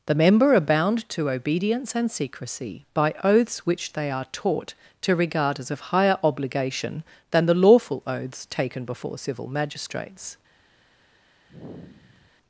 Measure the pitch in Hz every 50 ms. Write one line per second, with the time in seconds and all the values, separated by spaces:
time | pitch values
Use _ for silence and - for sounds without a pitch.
0 | _ - 151 147 156 180 208 220 262 294 262 196 151 143 151 156 165 196 233 226
1 | 220 _ - 175 151 139 131 127 120 147 156 175 190 208 220 254 277 - - 233
2 | 233 226 - - 147 123 - - 127 - - - 131 107 85 - - _ _ 156
3 | 151 156 - - - 196 208 233 240 233 - - - 170 175 - - - - 156
4 | 151 143 135 131 131 _ - - - 202 160 - - - - _ _ - _ _
5 | - - 185 165 175 160 - 165 147 139 139 139 127 - 147 - - - - 185
6 | 196 196 190 - - 156 135 139 139 127 - 139 131 131 131 - - 117 - 151
7 | - _ - _ _ _ - 165 165 165 170 180 185 202 233 247 - - 139 123
8 | _ 135 127 123 127 131 127 - - _ - - 135 120 - 131 123 117 123 -
9 | - 143 - 131 - - 127 - 113 120 135 147 151 151 - - - - - -
10 | - - 196 185 - - - _ _ _ _ _ _ _ _ _ _ _ _ _
11 | _ _ _ _ _ _ _ _ _ _ - - - - - - - - - -
12 | _ _ _ _ _ _ _ _ _